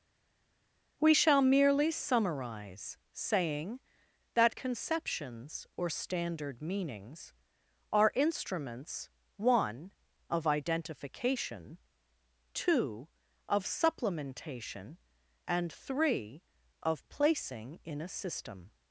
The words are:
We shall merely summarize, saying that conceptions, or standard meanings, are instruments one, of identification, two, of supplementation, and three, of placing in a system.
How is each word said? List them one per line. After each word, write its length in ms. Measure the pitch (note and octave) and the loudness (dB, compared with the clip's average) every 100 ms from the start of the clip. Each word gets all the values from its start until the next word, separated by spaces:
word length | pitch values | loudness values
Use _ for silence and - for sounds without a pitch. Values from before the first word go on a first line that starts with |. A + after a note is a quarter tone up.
| _ _ _ _ _ _ _ _ _ _ | _ _ _ _ _ _ _ _ _ _
We 120 | D#4 | 6
shall 260 | D4+ E4 C#4+ | 6 6 6
merely 520 | C4 C4+ C#4 C#4 D#4 | 6 6 6 6 2
summarize, 1040 | - - A#3+ G3+ C#3+ B2 G#2+ G#2 F#2 - - _ | -2 0 2 2 -2 -4 -6 -8 -10 -14 -14 _
saying 680 | - - G3+ E3+ D3 E3+ B3 _ _ _ _ _ | -12 0 0 2 -2 -4 -8 _ _ _ _ _
that 240 | - A#3 | 2 2
conceptions, 1120 | - B3+ A#3+ - D#4+ - - C3+ A#2 C3+ - - - | 2 -4 -4 -2 -4 -2 -6 -6 -8 -10 -12 -12 -4
or 140 | F3 | -4
standard 720 | - - F3 E3+ D#3+ C#3+ B2 | -4 -4 -2 -2 -2 -6 -6
meanings, 760 | D3+ G3+ E3+ G#2 G2+ D#3+ - _ _ _ _ _ _ | -4 -2 -4 -6 -10 -14 -16 _ _ _ _ _ _
are 180 | - G#3+ | 4 4
instruments 960 | - D#4 - - F3 C3+ A#2+ D3 - - _ _ - | 4 2 0 -4 -4 -4 -8 -10 -12 -12 _ _ 0
one, 560 | A3+ A#3+ A2+ A#2 F3+ _ _ _ _ | 4 4 2 -4 -12 _ _ _ _
of 160 | E3 D3+ | 0 2
identification, 1300 | D3+ D#3 E3 D#3+ - C#3+ - B3 C4+ - G2+ E2+ E3 _ _ _ _ _ _ _ | 2 2 -2 -2 -8 -10 -2 0 0 -4 -8 -12 -16 _ _ _ _ _ _ _
two, 540 | - - D4+ C#3+ G#2+ D3+ _ _ _ - | -2 2 2 2 -4 -12 _ _ _ -2
of 180 | G3+ | 0
supplementation, 1300 | - - D#4+ - G#3+ E3 C#3 B2+ E3 B2+ - G2+ G2+ E3 _ _ _ _ - | 0 0 0 2 -2 -2 -6 -8 -8 -8 -8 -10 -10 -14 _ _ _ _ -2
and 240 | F3 E3+ | -2 -2
three, 720 | - - C4+ D#4 E3 G#2+ C#3+ _ _ _ _ | -8 -6 0 2 0 -4 -14 _ _ _ _
of 260 | - D#3+ _ | -2 -2 _
placing 720 | - D4 D#4 - A#2 A2+ E3+ | 0 2 2 -4 -8 -10 -10
in 160 | - D3 | -6 -6
a 80 | F3 | -6
system. 640 | - F#3 - - G2 F2+ _ _ | -6 -6 -6 -10 -12 -14 _ _